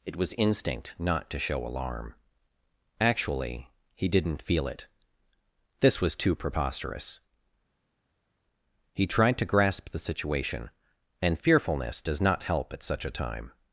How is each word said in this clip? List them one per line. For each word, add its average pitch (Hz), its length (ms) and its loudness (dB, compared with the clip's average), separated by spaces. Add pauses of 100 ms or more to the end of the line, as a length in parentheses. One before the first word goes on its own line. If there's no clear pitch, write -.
It 82 120 -8
was 90 180 0
instinct 107 640 0
not 85 320 -2
to 76 100 -6
show 67 260 -4
alarm. 60 500 -8 (840)
Actually, 65 680 -2 (240)
he - 140 -2
didn't 82 340 2
feel 78 260 0
it. - 200 -10 (920)
This - 220 6
was 87 140 2
too - 180 2
preposterous! 67 880 -2 (1700)
He 98 140 2
tried 117 300 4
to 101 80 0
grasp 101 440 2
the - 100 -4
situation 69 680 -2 (520)
and 85 180 2
fearfulness 78 640 2
does 76 180 -2
not 92 240 2
help 73 300 -2
at - 100 -6
such - 220 -4
a 69 60 -4
time. 55 420 -8 (180)